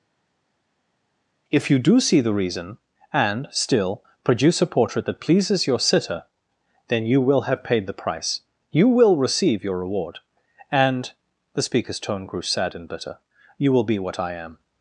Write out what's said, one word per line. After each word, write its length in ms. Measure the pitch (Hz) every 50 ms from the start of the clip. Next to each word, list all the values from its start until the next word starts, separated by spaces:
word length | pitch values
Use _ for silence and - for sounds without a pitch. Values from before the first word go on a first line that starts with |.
| _ _ _ _ _ _ _ _ _ _ _ _ _ _ _ _ _ _ _ _ _ _ _ _ _ _ _ _ _ _
If 220 | - 143 - -
you 80 | 143 131
do 220 | 117 151 220 262
see 200 | - - 190 151
the 120 | 117 113 104
reason, 440 | 101 95 90 90 92 85 90 117 _ _ _ _ _ _ _ -
and, 340 | 143 120 104 104 117 143 -
still, 520 | - - - - 135 110 95 92 104 - _ _ _ _ _
produce 360 | - 127 104 127 165 175 -
a 60 | -
portrait 380 | - - 156 139 101 - 120 104
that 160 | - 98 _
pleases 460 | - - 160 202 190 - 208 175 -
your 120 | 143 127 117
sitter, 440 | - - - 170 - - 90 82 - _ _ _ _ _ _ _ _ _ _ _ _ _
then 160 | 123 113 113
you 160 | 113 127 139
will 220 | 127 127 143 131 -
have 200 | 131 135 - -
paid 240 | - 123 113 98
the 60 | 95 -
price; 480 | - - 101 82 80 - - - - _ _ _ _ _ _
you 200 | - 147 202 262
will 260 | 240 247 240 208 185
receive 480 | 147 131 117 - - 202 170 117 92 -
your 160 | 98 92 90
reward; 400 | 90 92 101 98 85 80 - - _ _ _ _ _ _ _ _ - _ -
and" 400 | 135 135 135 127 127 123 - - _ _ _ _ _ _ _ _
the 100 | 143 135
speaker's 380 | - - 123 - - 95 -
tone 240 | - - 107 95 95
grew 160 | 92 - 90
sad 340 | 82 - - 113 95 90 -
and 140 | 87 85 80
bitter 300 | - 82 - - - _ _ _ _ _ _ _ _
"you 140 | _ 139 139
will 140 | 131 127 107
be 120 | 107 113
what 220 | 101 92 90 - -
I 140 | 90 87 87
am." 240 | 85 82 82 82 _ _ _ _ _